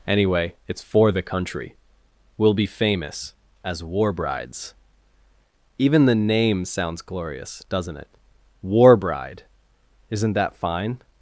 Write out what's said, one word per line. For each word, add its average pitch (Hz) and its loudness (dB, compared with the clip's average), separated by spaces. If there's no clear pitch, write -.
Anyway, 92 0
it's - -10
for 107 4
the 92 -2
country. 90 -8
We'll 107 4
be 104 0
famous, 98 -4
as 87 -8
war 98 0
brides. 67 -8
Even 139 4
the 123 4
name 107 0
sounds 85 -6
glorious, 82 -12
doesn't 87 -6
it? 71 -16
War 117 8
bride! 76 -6
Isn't 107 0
that 98 0
fine? 95 -4